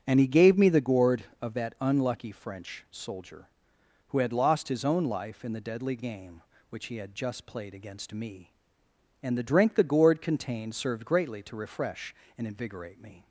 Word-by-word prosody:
And 135 0 +5
he 135 - +6
gave 180 +8 +8
me 200 -1 +8
the 160 -4 +4
gourd 125 -1 +3 0.2
of 120 -2 -7
that 115 -2 -5
unlucky 130 -4 0
French 95 -2 -12
soldier, 95 -1 -12 0.6
who 140 - 0
had 120 -2 0
lost 150 +6 +2
his 130 -3 -4
own 160 +5 +1
life 110 -1 -7
in 115 - -6
the 110 - -8
deadly 120 +4 -6
game 95 -8 -11 0.3
which - - -10
he 120 - -9
had 100 -3 -11
just 125 +4 -7
played 100 -5 -11
against 100 +1 -13
me, 100 -6 -11 0.7
and 125 -2 -3
the 125 - -3
drink 190 - +4
the - - +6
gourd 160 +2 +5
contained 120 -8 -4
served 115 -1 -5
greatly 140 - -1
to 115 - -15
refresh 110 -1 -8 0.2
and 115 - -6
invigorate 100 -5 -11
me. 100 -5 -21
120 Hz, 185 wpm, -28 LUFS, 105-135 Hz, 0.7 s, gave